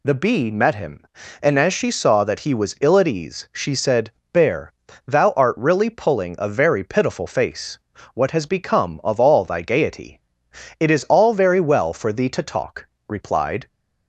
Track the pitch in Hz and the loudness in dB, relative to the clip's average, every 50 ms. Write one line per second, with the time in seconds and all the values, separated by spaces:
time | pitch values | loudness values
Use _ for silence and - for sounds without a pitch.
0 | _ 127 143 127 - 214 247 180 123 110 107 104 117 147 107 101 85 76 71 - | _ -2 -2 0 0 0 0 0 -2 -2 0 2 2 2 0 -2 -10 -12 -14 -18
1 | _ _ _ - - - - - - 143 147 139 147 185 185 - - 240 233 - | _ _ _ -20 -20 -20 -16 -2 0 2 4 4 2 2 0 -2 -4 -4 -4 0
2 | - 143 110 104 101 104 101 - - 156 135 110 104 98 - _ - 147 180 196 | 2 4 4 4 2 0 -2 -4 -2 -4 -2 -2 -2 -4 -2 _ 2 4 4 4
3 | 190 160 110 90 80 62 - - - _ _ - - 147 139 - - 139 127 117 | 4 2 -2 -4 -8 -10 -12 -16 -18 _ _ -8 -6 -4 -4 -2 0 0 0 0
4 | 110 107 _ _ _ _ - 175 160 123 87 73 71 - _ _ _ - - - | -2 -4 _ _ _ _ 2 2 2 4 2 -4 -10 -14 _ _ _ -20 -20 -20
5 | _ - 127 147 175 208 - - 131 120 - - 117 151 180 190 214 233 226 - | _ 0 2 2 2 4 2 2 2 2 0 0 0 0 2 2 0 -4 -4 -2
6 | - 170 143 107 90 87 87 - 104 104 104 117 143 170 139 98 90 _ - 208 | 0 0 0 0 -2 -6 -6 -6 -6 -4 0 2 2 2 2 -2 -4 _ 0 0
7 | 190 120 - - 90 - - 131 120 85 - - - - - _ _ _ _ - | 0 0 -4 -6 -10 -4 -2 -2 -2 -2 -4 -10 -14 -14 -14 _ _ _ _ -20
8 | - - _ 110 131 131 - 160 147 147 196 185 - - 226 185 104 87 80 76 | -20 -14 _ -2 -2 0 0 -4 -2 -2 -6 -6 -2 -2 0 0 0 -2 -6 -6
9 | - 104 107 107 123 143 156 117 92 - 87 87 87 - 110 151 151 - - - | -4 -4 2 4 4 6 6 4 2 0 -6 -6 -4 -2 0 0 0 -2 -4 -10
10 | 57 60 - _ _ _ _ _ _ _ - - - - - _ 165 156 160 143 | -18 -18 -20 _ _ _ _ _ _ _ -20 -20 -20 -20 -4 _ 2 2 2 0
11 | - _ 151 175 214 233 226 190 190 185 180 190 175 143 147 117 85 82 85 - | 2 _ 4 4 6 4 4 4 2 4 4 2 2 2 2 2 0 -2 -6 -4
12 | - 113 104 120 127 131 - - - - - 85 - - _ - - _ _ _ | -4 -4 -2 -2 -2 -2 -2 -6 -8 -4 -6 -6 -6 -6 _ -20 -20 _ _ _
13 | _ - 104 95 - - 90 78 73 73 90 - - _ _ _ _ _ _ _ | _ -10 -10 -10 -4 -2 -2 -2 -2 -2 -6 -8 -8 _ _ _ _ _ _ _
14 | _ | _